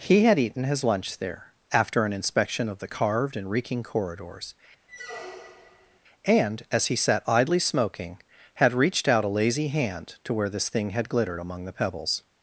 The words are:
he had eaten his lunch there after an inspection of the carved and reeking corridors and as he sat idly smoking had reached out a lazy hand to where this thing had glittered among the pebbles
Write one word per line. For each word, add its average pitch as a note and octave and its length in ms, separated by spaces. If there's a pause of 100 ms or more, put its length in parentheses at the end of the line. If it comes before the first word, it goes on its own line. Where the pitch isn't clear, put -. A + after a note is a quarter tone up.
he G3+ 220
had G#3+ 160
eaten B2 240
his C#3 200
lunch G2+ 360
there F#2 340 (180)
after A2+ 340
an G#2 80
inspection G#2 540
of G2 120
the - 80
carved A#2 500
and G2 100
reeking A#2 360
corridors F2+ 720 (1700)
and B2 440
as - 180
he B2 100
sat G#2+ 280
idly C3 320
smoking G2+ 640 (340)
had B2 180
reached C3+ 340
out A#2 160
a G#2 60
lazy A#2 400
hand A#2 560
to - 80
where G#2 160
this G2 180
thing G#2+ 220
had A2+ 180
glittered F#2+ 320
among F2+ 280
the F#2 80
pebbles F2 500 (200)